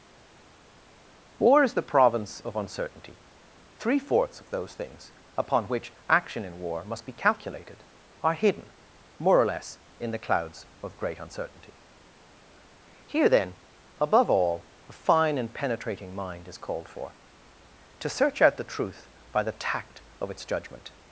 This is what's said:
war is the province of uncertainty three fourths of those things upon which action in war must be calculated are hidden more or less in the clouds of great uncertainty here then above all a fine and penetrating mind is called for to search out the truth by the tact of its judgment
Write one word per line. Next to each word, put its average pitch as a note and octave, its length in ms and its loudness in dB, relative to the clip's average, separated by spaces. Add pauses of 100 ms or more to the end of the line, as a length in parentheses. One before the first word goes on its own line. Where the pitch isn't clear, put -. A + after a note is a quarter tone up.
(1400)
war C#4 240 8
is A#3+ 100 2
the D#3+ 100 0
province A#2 600 4
of G#2 100 -8
uncertainty F#2+ 640 -6 (600)
three C4 220 0
fourths G#2 400 0
of - 120 -20
those F#2 200 -6
things - 400 -12 (260)
upon B2 280 0
which A#2 280 -6 (160)
action D3 360 0
in F2 140 -12
war F2 260 -6
must G#2+ 200 -10
be C3 60 -12
calculated F#2+ 720 -4 (400)
are D#3+ 120 0
hidden - 340 -2 (500)
more E3+ 220 4
or A#2 40 4
less F2 320 -6 (220)
in A#2 120 -6
the A2 120 -8
clouds E2 420 -2 (160)
of F#2+ 140 -10
great E2+ 240 -6
uncertainty - 540 -12 (1300)
here D4+ 220 2
then G2+ 280 4 (440)
above F3 300 4
all F2 380 2 (200)
a - 60 -18
fine D#3+ 440 2
and A#2 160 -4
penetrating G#2+ 640 -6
mind F2+ 320 -10
is F2+ 100 -16
called E2 300 -8
for - 280 -10 (840)
to - 100 -6
search C4+ 320 0
out D3+ 160 6
the A#2 140 -10
truth - 380 -6 (240)
by G#2+ 100 2
the G#2+ 100 -2
tact - 500 -8 (180)
of G2 100 -6
its - 160 -10
judgment - 480 -8 (180)